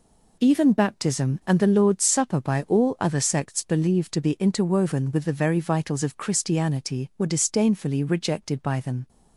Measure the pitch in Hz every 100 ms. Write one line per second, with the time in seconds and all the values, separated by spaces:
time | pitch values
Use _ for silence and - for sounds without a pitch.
0 | _ _ _ _ 254 285 294 214 202 -
1 | 160 135 131 143 - 185 202 202 202 196
2 | - - 262 151 131 135 143 196 254 -
3 | 180 147 - 165 - - - 156 165 185
4 | 160 165 151 143 190 190 175 190 180 139
5 | 135 151 156 139 151 170 156 160 - 143
6 | 143 - - 196 - 160 160 135 - 127
7 | 135 - 180 160 - 214 220 202 143 139
8 | 143 170 - 151 - 143 143 131 131 123
9 | 127 _ _